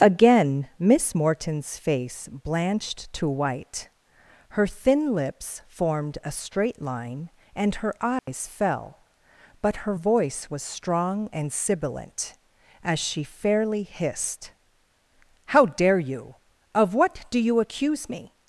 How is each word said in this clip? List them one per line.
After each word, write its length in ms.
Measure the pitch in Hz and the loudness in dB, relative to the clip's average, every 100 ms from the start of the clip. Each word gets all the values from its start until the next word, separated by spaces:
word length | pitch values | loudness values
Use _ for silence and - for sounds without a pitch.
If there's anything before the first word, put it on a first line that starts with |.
Again 640 | 214 175 233 240 147 135 139 _ | 6 8 8 8 6 0 -4 _
Miss 360 | 180 285 - | 4 6 4
Morton's 640 | 170 156 156 - 151 - - | 0 0 0 -4 -6 -6 -6
face 520 | - 135 123 - - | -2 -2 -2 -10 -14
blanched 800 | 123 147 165 180 214 - - - | -12 -4 -2 0 -2 -4 -12 -12
to 140 | - 156 | -4 -2
white. 600 | 139 143 127 - - - _ _ _ - - _ | 0 -2 -4 -10 -14 -14 _ _ _ -20 -20 _
Her 180 | - 202 | 0 0
thin 480 | - 262 285 302 | 2 2 2 2
lips 480 | 196 135 - - - - | -2 -2 -6 -14 -14 -18
formed 520 | - 170 151 147 - | -4 -2 0 -4 -8
a 80 | 147 | -10
straight 520 | - - 190 220 - | -10 -6 -2 -2 -4
line, 480 | 143 123 120 131 170 _ _ | -8 -6 -8 -10 -12 _ _
and 220 | - 208 - | -2 -2 0
her 180 | 214 - | -6 -4
eyes 440 | 233 254 - 127 - | -4 -4 -6 -10 -12
fell, 520 | - 196 123 113 - _ _ _ _ - _ | -2 -2 -2 -6 -18 _ _ _ _ -20 _
but 240 | 208 - 214 | -2 -2 -4
her 80 | |
voice 580 | 190 185 233 147 - - | -2 2 2 2 -4 -10
was 120 | 147 | -10
strong 680 | - - - 170 180 202 214 | -10 -8 -2 0 0 -2 -6
and 220 | 160 147 | -4 -4
sibilant, 840 | - - 185 143 127 117 - - - _ _ _ _ | -4 -2 -2 -2 -6 -12 -12 -12 -14 _ _ _ _
as 160 | 175 160 | -4 -2
she 240 | - 156 | -2 -6
fairly 600 | 147 - 208 214 220 214 | -8 -4 0 2 0 -4
hissed: 680 | 196 - 160 - - - - _ _ _ _ _ _ _ _ _ - | -6 -4 -4 -4 -8 -8 -16 _ _ _ _ _ _ _ _ _ 4
"How 100 | 294 | 6
dare 360 | 226 - 180 190 | 6 4 4 4
you! 340 | 135 131 117 - _ _ _ | 0 -8 -12 -20 _ _ _
Of 200 | 214 202 | 2 2
what 320 | 220 359 - - | 4 2 0 -4
do 80 | 240 | 0
you 220 | 226 233 | 2 2
accuse 480 | 220 - 285 302 - | 0 -2 -2 -2 -6
me?" 240 | - 233 _ | -12 -14 _